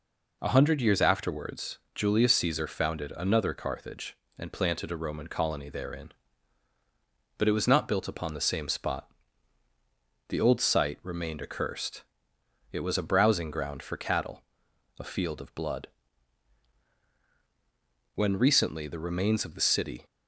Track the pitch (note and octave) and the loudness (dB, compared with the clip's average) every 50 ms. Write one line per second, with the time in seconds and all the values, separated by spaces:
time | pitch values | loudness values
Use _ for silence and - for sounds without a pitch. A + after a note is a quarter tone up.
0 | _ _ _ _ _ _ _ _ - - G2+ C3 C#3+ D3 D#3+ C#3+ B2 G#2+ G2+ - | _ _ _ _ _ _ _ _ -4 4 6 6 6 6 4 2 4 4 4 6
1 | F2 E2 F#2+ - - F2+ D2+ D2+ D2+ - - - - - - _ _ _ _ - | 6 4 4 2 0 -4 -4 -4 -6 -6 -8 -8 -10 -10 -12 _ _ _ _ 0
2 | G#2 G#2 G#2 A2 A#2+ A#2+ - - - E2+ D#2+ D#2 D#2 D2 - - D#2+ D#2 D#2+ D#2 | 2 4 4 4 6 4 4 2 2 -2 -2 -2 -4 -4 -2 -2 0 0 0 -2
3 | D2+ C#2 - - F2+ F#2+ G#2+ A2+ G2 E2+ D2+ - - C#2 C2 - - A1 - - | -6 -6 -6 -2 2 4 4 4 4 2 -4 -2 -4 -4 -4 -4 -6 -12 -10 -10
4 | - - - _ _ _ _ - F2 E2 - - F#2+ E2+ E2+ - - E2 F2 D#2+ | -12 -14 -14 _ _ _ _ -10 -10 -10 -4 -2 0 0 0 -2 -4 -6 -6 -4
5 | D#2+ D#2 D2+ D2+ D2+ D2+ - - E2 D#2+ D#2 C#2+ C#2 C#2+ D2 C#2 C2+ B1+ C2 C#2 | -4 -6 -6 -6 -8 -8 -2 0 0 0 0 -4 -8 -8 -8 -8 -6 -6 -8 -10
6 | C#2 - - _ _ _ _ _ _ _ _ _ _ _ _ _ _ _ _ _ | -12 -16 -18 _ _ _ _ _ _ _ _ _ _ _ _ _ _ _ _ _
7 | _ _ _ _ _ _ _ - G#2+ G#2+ G#2 G#2+ - B2 B2+ D3 - - G#2+ F#2+ | _ _ _ _ _ _ _ 0 2 2 2 2 4 4 4 4 4 0 -2 -2
8 | - - - - - D#2+ D2+ D2+ - - - D#2+ D2+ C#2+ - - - C#2 C#2 C#2 | -2 -6 -6 -6 -6 -6 -4 -4 -2 -2 -2 -2 -4 -6 -6 -4 -2 -4 -4 -4
9 | - _ _ _ _ _ _ _ _ _ _ _ _ _ _ _ _ _ _ _ | -8 _ _ _ _ _ _ _ _ _ _ _ _ _ _ _ _ _ _ _
10 | _ _ _ _ _ - - D2+ F#2 A#2+ B2+ A#2+ - - - E2+ D2+ D2 D2 - | _ _ _ _ _ -4 -2 2 4 4 4 4 2 2 2 2 2 2 -2 -6
11 | - F#2 F2 E2+ E2+ D#2+ D#2 D2 - - - - D#2+ - - - - - - - | -8 -6 -4 -4 -4 -4 -4 -6 -10 -10 -4 -4 -4 -4 -4 -8 -8 -10 -10 -14
12 | _ _ _ _ _ _ _ _ _ _ _ _ _ _ - E2+ D2 F#2 E2+ G2 | _ _ _ _ _ _ _ _ _ _ _ _ _ _ -6 -4 -2 -2 -2 -2
13 | E2 - F#2+ F#2 G#2 A2+ G#2+ F2 E2 D#2 C#2 D2+ C#2+ C#2+ C#2+ C#2 - - - - | -2 2 4 6 6 6 4 2 -2 -4 -4 -4 -4 -4 -6 -10 -8 -10 -10 -8
14 | - - - E2+ - - - - _ _ _ _ _ _ _ _ _ _ _ - | -2 -2 0 0 0 -4 -10 -14 _ _ _ _ _ _ _ _ _ _ _ -14
15 | - - - - F2+ E2 D#2 D2 C#2+ - _ - D#2+ D2+ C#2 C2+ - - _ _ | -14 -6 -4 -2 -2 -2 -4 -6 -10 -10 _ -6 -4 -4 -4 -6 -8 -14 _ _
16 | _ _ _ _ _ _ _ _ _ _ _ _ _ _ _ _ _ _ _ _ | _ _ _ _ _ _ _ _ _ _ _ _ _ _ _ _ _ _ _ _
17 | _ _ _ _ _ _ _ _ _ _ _ _ _ _ _ _ _ _ _ _ | _ _ _ _ _ _ _ _ _ _ _ _ _ _ _ _ _ _ _ _
18 | _ _ _ - G#2 G2+ G2 F#2+ A#2+ C#3+ C#3+ - A2+ - - D#2+ D2+ D2+ E2+ E2 | _ _ _ 0 2 2 4 4 4 4 6 4 2 0 -2 -6 -6 -6 -6 -4
19 | D#2+ F2 F2 F2+ G2 G#2+ A2 G#2+ - E2 E2 F#2 - - - - E2 - B1 - | -4 -2 0 0 2 2 2 0 -2 -6 -4 -2 0 0 0 0 -2 -4 -6 -10
20 | - _ _ _ _ | -12 _ _ _ _